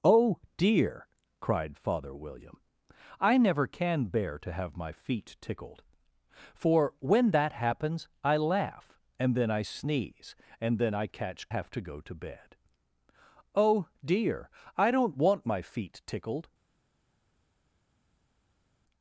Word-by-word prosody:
"Oh, 225 -5 +7 0.2
dear!" 200 +3 +3 0.3
cried 75 -2 -2
Father 70 -1 -4
William. 75 +2 -15 0.6
"I 250 - +6
never 180 - +5
can 170 -7 -1
bear 95 -7 -2
to 90 - -8
have 90 -3 -6
my 80 -2 -7
feet 105 - -6
tickled. - - -10 0.7
For, 160 -4 +3
when 220 - +5
that 150 -2 +3
happens 155 +8 -2
I 145 +2 +4
laugh 175 +6 -1 0.2
and 125 -1 +2
then 120 -3 +2
I 105 -1 0
sneeze 135 +4 -5 0.2
and 115 0 0
then 115 -3 +1
I 105 +1 -1
catch 105 - -8
have - - -5
to - - -6
go 75 0 -11
to 90 - -13
bed. 80 - -14 1.0
Oh, 210 -3 +5 0.2
dear! 185 +8 0 0.3
I 205 +4 +6
don't 240 - +2
want 190 +3 +4
my 105 -5 -1
feet - - -9
tickled!" - - -6
140 Hz, 130 wpm, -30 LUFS, -, 1.0 s, Oh